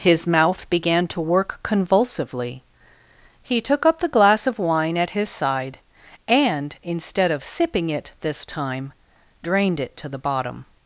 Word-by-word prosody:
His 170 -3 +4
mouth 165 +1 +3
began 170 0 +2
to 170 - -4
work 180 +4 0
convulsively. 170 - 0 0.8
He 245 -2 -1
took 280 +7 0
up 325 0 +5
the 345 - 0
glass 215 -5 +5
of 250 -3 0
wine 165 -3 0
at 175 0 0
his 205 +1 -2
side, 135 -2 -2 0.5
and, 230 - +2
instead 170 +2 -1
of 150 -4 -2
sipping 210 - -1
it 145 - -6
this 155 -2 -4
time, 135 -2 -6 0.5
drained 185 -1 +1
it 130 - -6
to 150 - -5
the 135 - -8
bottom. 130 -2 -4
170 Hz, 155 wpm, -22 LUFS, 145-205 Hz, 0.8 s, up